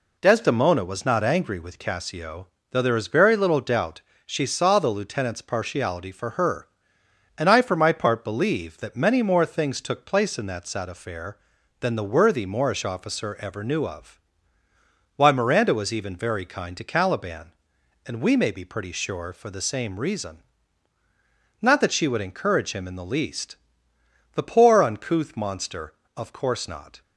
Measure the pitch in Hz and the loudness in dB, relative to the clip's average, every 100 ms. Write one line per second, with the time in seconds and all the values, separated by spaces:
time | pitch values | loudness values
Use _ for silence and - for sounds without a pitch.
0 | _ _ 180 226 - 117 147 147 90 95 | _ _ 4 6 4 4 4 4 0 -4
1 | 131 117 107 175 151 92 82 - - 90 | 0 2 2 0 -2 -8 -8 -10 -6 -6
2 | - 90 80 82 95 _ _ 127 123 113 | -8 -10 -10 -12 -16 _ _ 0 2 0
3 | 101 143 202 220 190 147 117 117 82 - | 2 4 6 4 2 0 2 0 -2 -8
4 | _ _ - - 135 - 180 208 147 101 | _ _ -12 -6 -4 0 2 4 2 -4
5 | 101 - 127 107 - 117 107 143 113 87 | -6 -4 -4 -6 -6 -6 -4 -4 -4 -4
6 | 95 - 120 - 175 78 - _ _ _ | -10 -10 -8 -2 -2 -2 -10 _ _ _
7 | _ _ _ - 160 233 240 170 160 160 | _ _ _ 0 6 6 4 2 2 4
8 | 120 113 - 110 214 120 82 - 107 117 | 0 0 -2 -2 -2 -2 -6 -12 -10 0
9 | 175 262 214 175 156 - 147 120 - 120 | 2 2 2 2 2 0 -4 -4 -6 -8
10 | - 196 208 - 101 87 - 101 90 87 | 0 0 0 -4 -6 -8 -8 -8 -8 -10
11 | - 85 87 - _ _ _ _ 123 113 | -12 -10 -10 -14 _ _ _ _ -4 -2
12 | 101 127 220 151 92 104 135 101 104 92 | 0 4 4 2 -4 -2 -2 -2 -6 -6
13 | 104 - 107 101 101 101 110 156 104 78 | -8 -8 -8 -8 -10 -8 -4 -4 -4 -8
14 | - _ _ _ _ _ _ _ _ _ | -18 _ _ _ _ _ _ _ _ _
15 | _ - 143 135 120 170 220 120 101 113 | _ 4 4 6 2 4 2 0 -2 -4
16 | 98 87 117 107 90 - 87 90 - 160 | -6 -6 -4 -4 -6 -10 -10 -10 -4 0
17 | 190 131 95 80 82 _ _ _ _ _ | 0 0 -4 -12 -16 _ _ _ _ _
18 | - 113 170 269 147 95 87 113 92 85 | -10 -2 2 4 2 -2 -8 -8 -6 -8
19 | - 92 85 - 107 95 - 135 113 92 | -6 -6 -8 -10 -12 -8 -6 -4 -6 -4
20 | 147 208 82 82 _ _ _ _ _ _ | -6 -6 -10 -16 _ _ _ _ _ _
21 | _ _ _ _ _ _ 233 285 220 - | _ _ _ _ _ _ 2 4 2 0
22 | 160 117 95 - 202 175 101 101 92 92 | 0 -2 -4 -4 0 0 -2 -8 -8 -10
23 | 90 143 107 - - - _ _ _ _ | -4 -4 -4 -8 -12 -16 _ _ _ _
24 | _ _ _ - - 233 233 220 135 104 | _ _ _ -10 0 6 8 8 4 0
25 | - 165 143 - 104 95 - 90 78 _ | -2 -2 -2 -4 -4 -4 -8 -10 -12 _
26 | _ - 117 - 131 113 - 76 76 - | _ -12 -12 -4 -2 -2 -6 -12 -14 -20
27 | _ | _